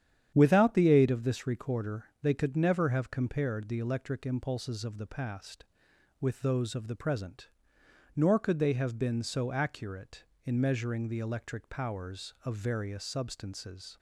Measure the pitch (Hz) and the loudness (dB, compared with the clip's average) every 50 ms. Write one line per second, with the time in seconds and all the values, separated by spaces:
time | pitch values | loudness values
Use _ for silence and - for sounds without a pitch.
0 | _ _ _ _ _ _ _ 143 147 139 180 196 220 233 - 185 175 165 151 139 | _ _ _ _ _ _ _ 8 8 8 8 6 6 6 6 6 8 8 10 8
1 | 135 123 131 117 113 131 120 - - 127 123 - - - 127 117 104 107 107 110 | 8 6 4 0 0 -2 -4 -2 -4 -4 -6 -4 -4 -4 -4 -2 -2 -4 -6 -8
2 | - _ _ _ - 147 139 - 151 139 131 156 165 180 185 175 170 139 123 131 | -10 _ _ _ 0 0 0 2 0 0 2 2 2 2 4 2 2 2 2 0
3 | 123 - - 131 127 117 - 143 143 127 110 107 104 104 117 117 117 120 131 127 | -2 -2 -2 -2 -2 -2 -2 -2 -2 -2 -2 -4 -6 -6 -4 -4 -2 -2 -4 -4
4 | _ - 139 120 - 131 127 123 - 135 127 120 - - 117 104 107 117 107 107 | _ -6 -8 -6 -4 -4 -4 -4 -2 -4 -6 -4 -4 -8 -8 -6 -6 -8 -8 -8
5 | 107 - - - 135 113 101 98 - - - _ - _ _ _ _ _ _ _ | -10 -10 -8 -8 -6 -6 -8 -10 -14 -18 -20 _ -20 _ _ _ _ _ _ _
6 | _ _ _ _ 139 131 120 - - 135 131 123 120 110 - 123 107 110 120 - | _ _ _ _ -2 -2 -2 0 -2 0 0 0 0 -2 -4 -8 -6 -6 -10 -6
7 | - 156 143 110 95 87 - - - _ _ _ _ _ _ _ _ _ _ _ | -2 -2 -2 -2 -4 -10 -14 -18 -20 _ _ _ _ _ _ _ _ _ _ _
8 | _ _ _ 143 151 175 214 220 - - 180 151 151 147 135 123 135 127 117 113 | _ _ _ 2 4 4 4 4 2 0 0 2 2 2 2 2 0 -2 -2 -2
9 | 131 123 117 117 117 - - 139 120 123 131 131 147 147 - - 117 101 95 95 | -2 0 0 -2 -2 -2 -2 -2 -2 -2 -2 -2 -2 -2 -4 -8 -10 -10 -10 -12
10 | 101 _ - - _ _ _ _ _ 131 123 120 131 135 135 117 117 120 117 113 | -14 _ -20 -20 _ _ _ _ _ -2 0 2 2 2 0 0 -2 -4 -4 -4
11 | 117 113 117 113 113 110 117 110 _ - - 110 _ _ - - 131 117 104 95 | -4 -4 -4 -4 -4 -4 -6 -6 _ -8 -12 -12 _ _ -8 -6 -6 -6 -6 -6
12 | 92 90 95 92 - - - _ - 131 113 104 98 120 117 110 104 101 101 101 | -8 -10 -10 -10 -12 -14 -16 _ -8 -6 -6 -4 -4 -2 -2 -2 -4 -6 -6 -8
13 | - - - 139 131 120 - - - 98 95 - - 98 92 92 - - - _ | -10 -6 -6 -6 -6 -6 -8 -10 -10 -10 -10 -10 -12 -14 -16 -16 -16 -18 -18 _